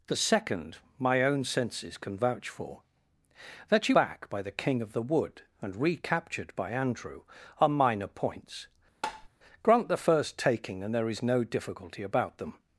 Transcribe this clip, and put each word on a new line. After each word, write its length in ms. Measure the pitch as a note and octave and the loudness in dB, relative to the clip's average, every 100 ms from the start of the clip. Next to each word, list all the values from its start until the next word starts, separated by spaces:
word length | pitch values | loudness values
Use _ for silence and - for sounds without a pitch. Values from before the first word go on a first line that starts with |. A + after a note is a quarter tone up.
| - | -2
The 80 | |
second 640 | C#3 - G#3+ - F#2+ D#2 - _ _ | -2 4 2 2 -4 -6 -16 _ _
my 240 | B2+ B2+ | 2 4
own 220 | C3 C#3+ | 4 2
senses 540 | B2+ - A2+ - - - | 0 0 -2 -4 -12 -10
can 200 | - G2 | -8 0
vouch 320 | B2 A#2+ - | 0 0 -8
for. 320 | - - - _ _ _ _ _ _ - - - | -10 -12 -12 _ _ _ _ _ _ -20 -20 2
That 160 | G#3+ | 2
she 80 | - | 6
back 360 | C4 A2 F#2+ - | 4 4 -4 -8
by 140 | G2+ | -6
the 100 | G2 | -6
King 300 | - D3 B2+ | -4 0 0
of 100 | G#2+ | -2
the 100 | A#2+ | -4
Wood 400 | A#2+ D#3+ F#2+ - - _ | 0 0 0 -8 -20 _
and 140 | G#2 F#2+ | -10 -2
recaptured 800 | D#3+ E3+ - E3 - - F2 | -2 -2 -2 -4 -2 -10 -8
by 160 | - F#2+ | -6 -4
Andrew 520 | A#2+ C3 A2+ D2+ C#2 _ - - - | -2 -2 -2 -8 -14 _ -20 -20 2
are 80 | D#3 | 2
minor 400 | D3 B2+ G#2+ F#2+ | 6 4 2 -6
points. 600 | - B2 - - - - _ _ _ - - - _ - - | -4 -6 -6 -16 -18 -18 _ _ _ -8 -8 -20 _ -20 -2
Grant 260 | - A#3 F3+ | 4 4 4
the 80 | F3+ | 0
first 420 | - D#3+ C3 - | 4 4 2 0
taking 440 | D3 A2+ - F#2+ | 0 0 -4 -8
and 120 | G2+ | -2
there 160 | A#2 A2+ | 0 0
is 120 | G#2+ | -2
no 220 | A#2+ B2 | 2 2
difficulty 580 | A#2 A#2 - F2+ F#2 - | 0 -4 -6 -12 -12 -10
about 360 | G2 B2+ G2 - | -2 0 0 -6
them. 220 | E2 - _ | -12 -12 _